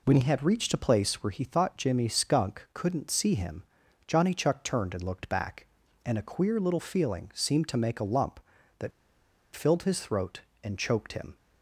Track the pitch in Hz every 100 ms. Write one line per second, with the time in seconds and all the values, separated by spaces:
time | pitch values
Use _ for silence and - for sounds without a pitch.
0 | - 135 131 135 147 233 - - - 110
1 | 101 - 107 98 123 170 185 - 135 123
2 | 117 - - 139 98 - - - 175 175
3 | - - 208 139 85 87 - _ _ _
4 | - 156 180 175 151 131 - 127 92 90
5 | 92 90 - 95 98 - _ _ _ _
6 | - 107 101 - 196 226 180 214 - 190
7 | 143 87 - - 104 151 156 123 113 117
8 | 104 127 120 - _ _ _ _ 110 _
9 | _ _ _ _ _ - 151 170 190 185
10 | - 101 92 - _ _ 104 98 - 113
11 | - - - - _ _